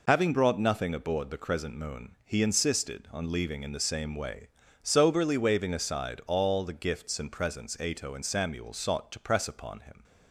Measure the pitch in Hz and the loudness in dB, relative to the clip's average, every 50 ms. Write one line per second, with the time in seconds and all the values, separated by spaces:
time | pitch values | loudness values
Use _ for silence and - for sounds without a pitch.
0 | _ - 143 156 185 175 131 135 131 123 120 92 110 113 107 - 101 87 82 71 | _ 4 4 6 4 2 4 4 4 4 4 4 2 2 2 2 0 -2 -2 -2
1 | - 82 82 76 71 67 78 - - - 87 80 76 76 58 73 78 76 67 62 | -2 -2 -2 -2 -2 -4 -8 -8 -2 -2 -2 -2 -2 -6 -8 -8 -8 -8 -8 -10
2 | 60 - - _ _ _ - 107 110 107 101 - - 151 135 - - - - - | -12 -16 -18 _ _ _ 2 2 2 4 4 4 4 2 2 0 -2 -4 -8 -12
3 | - - - 80 82 82 85 87 90 78 76 69 69 71 71 69 - - 80 78 | -14 -12 -8 -6 -4 -2 0 0 0 -2 -4 -6 -6 -6 -4 -4 -2 -2 -2 -2
4 | 78 78 76 73 71 64 50 - - _ _ _ _ - - _ _ - - 147 | -4 -4 -4 -6 -6 -6 -8 -10 -14 _ _ _ _ -20 -20 _ _ 2 6 6
5 | 151 165 156 170 170 151 147 127 113 110 107 98 98 90 87 80 - - 78 69 | 6 6 6 4 2 2 2 2 4 4 4 4 2 0 -2 -2 -2 -2 -2 -4
6 | 65 62 62 - - - 87 92 98 98 98 95 95 87 82 - - 90 80 - | -4 -6 -8 -10 -4 0 2 2 4 4 2 2 0 -2 -6 -2 0 0 0 0
7 | - - - - 76 69 - - 90 82 - 69 58 58 - - 82 85 78 - | -4 -6 -6 -4 -6 -8 -4 -2 -2 -2 -2 -6 -10 -10 -6 -4 -4 -4 -4 -4
8 | - 69 69 69 69 - - 98 95 87 73 62 57 57 - - - - 87 73 | -6 -8 -8 -6 -6 -2 0 0 0 0 -4 -8 -10 -12 -10 -6 -2 0 0 -2
9 | - - - - _ - 113 107 - - - - - 53 50 - - - - - | -2 -10 -18 -14 _ 0 2 2 2 -2 -8 -10 -12 -12 -12 -12 -16 -20 -20 -20
10 | - _ _ _ _ _ | -20 _ _ _ _ _